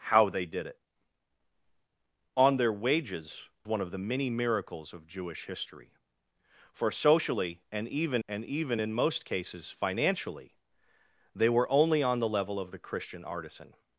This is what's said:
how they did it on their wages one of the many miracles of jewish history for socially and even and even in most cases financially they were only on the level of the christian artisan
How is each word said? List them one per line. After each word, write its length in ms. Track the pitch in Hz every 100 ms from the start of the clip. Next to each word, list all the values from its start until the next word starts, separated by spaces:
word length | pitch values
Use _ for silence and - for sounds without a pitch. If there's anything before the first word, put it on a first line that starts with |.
how 260 | - 113 101
they 180 | 95 87
did 200 | 90 78
it 100 | - _ _ _ _ _ _ _ _ _ _ _ _ _ _ _
on 220 | - 131 135
their 160 | 120
wages 760 | 104 117 156 123 90 78 - - _ 107
one 140 | 107
of 100 | 90
the 140 | 92
many 240 | 101 127 131
miracles 640 | 117 120 107 92 82 78
of 140 | 87 80
jewish 400 | 92 90 80 -
history 460 | 92 - 76 62 _ _ _ _ _ _ _ -
for 180 | - 113
socially 720 | - 151 160 - 113 90 87 _
and 160 | 107 110
even 360 | 143 160 123 -
and 160 | 104
even 360 | 110 147 147 113
in 120 | 110
most 320 | 110 151 151
cases 460 | - 95 87 90 -
financially 880 | - 95 95 156 190 - 73 65 _ _ _ _ _ _ _ _
they 140 | 95 113
were 220 | 120 120
only 320 | 139 165 156
on 160 | 127 123
the 100 | 113
level 300 | 104 95 101
of 140 | 90
the 60 | 90
christian 460 | - 95 - 87
artisan 500 | 76 87 78 - 69 - _